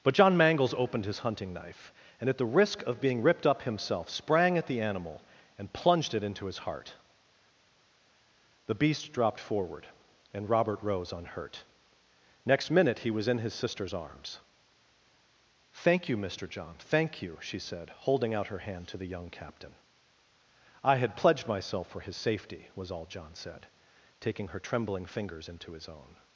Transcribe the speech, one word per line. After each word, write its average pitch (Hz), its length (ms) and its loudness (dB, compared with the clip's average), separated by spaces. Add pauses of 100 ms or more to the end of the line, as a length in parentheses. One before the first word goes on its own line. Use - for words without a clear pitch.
But 139 100 4
John 190 220 8
Mangles 160 420 6
opened 123 280 0
his 104 140 -4
hunting 101 340 -4
knife, 85 400 -14 (260)
and 117 100 0
at 131 80 0
the 127 80 2
risk 143 380 2
of 120 180 -2
being 127 200 2
ripped 165 240 4
up 139 180 4
himself, 104 460 -2
sprang 175 480 4
at 160 100 0
the 123 140 -2
animal, 92 400 -4 (360)
and 101 160 -10
plunged 175 400 4
it 107 100 0
into 101 240 -6
his 92 120 -8
heart. - 360 -8 (1700)
The 110 100 -2
beast 147 380 0
dropped 113 260 2
forward, 85 480 -4 (460)
and 104 160 -6
Robert 107 320 2
rose 98 320 -2
unhurt. 87 500 -12 (800)
Next 131 240 4
minute 151 300 4
he 117 120 -2
was 107 160 0
in 123 100 2
his 113 160 -4
sister's 101 400 -6
arms. 73 460 -10 (1300)
"Thank 175 380 2
you, 123 80 2
Mister 98 280 -6
John, 85 320 -10
thank - 440 0
you!" 85 200 -8
she - 180 -8
said, 85 320 -10
holding 123 420 0
out 104 140 -2
her 95 120 -8
hand 90 300 -10
to - 80 -10
the 92 100 -8
young 87 220 -10
captain. - 460 -16 (1080)
"I 135 140 6
had 123 200 0
pledged - 300 4
myself 98 400 -2
for - 140 -10
his - 160 -10
safety," 98 580 -4
was 92 160 -10
all 82 140 -8
John 82 300 -14
said, 82 320 -14 (520)
taking 104 300 -4
her 95 100 -8
trembling 101 460 -2
fingers 85 440 -8
into 87 240 -14
his 80 140 -14
own. 76 300 -18 (180)